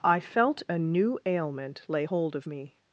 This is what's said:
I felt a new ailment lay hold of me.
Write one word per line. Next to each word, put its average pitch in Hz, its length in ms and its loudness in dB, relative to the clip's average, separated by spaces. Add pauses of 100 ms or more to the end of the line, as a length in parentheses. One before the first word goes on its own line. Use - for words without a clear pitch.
I 175 160 4
felt 240 480 2
a 170 120 0
new 175 480 2
ailment 143 600 -4
lay 151 180 0
hold 160 340 -2
of 139 120 -6
me. 143 300 -10 (180)